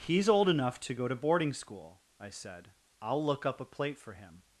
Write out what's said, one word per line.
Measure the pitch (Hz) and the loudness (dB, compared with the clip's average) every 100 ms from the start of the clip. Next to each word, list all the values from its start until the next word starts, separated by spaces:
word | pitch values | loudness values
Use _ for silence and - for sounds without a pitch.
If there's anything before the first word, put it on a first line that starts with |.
| - | 2
"He's | 175 202 | 2 6
old | 208 196 | 6 6
enough | 156 127 - | 4 2 -2
to | - | -8
go | 123 123 | -4 -2
to | |
boarding | 127 147 170 151 | 0 2 2 2
school," | 127 - 98 80 90 _ _ | -4 -12 -16 -16 -20 _ _
I | 101 | -14
said. | - 104 87 92 _ _ _ | -12 -12 -14 -18 _ _ _
"I'll | 110 139 | -4 0
look | 151 139 | 0 0
up | 143 131 | -2 -4
a | |
plate | 131 - 143 139 | -12 -6 -6 -6
for | - | -16
him." | 101 95 85 _ _ | -18 -20 -20 _ _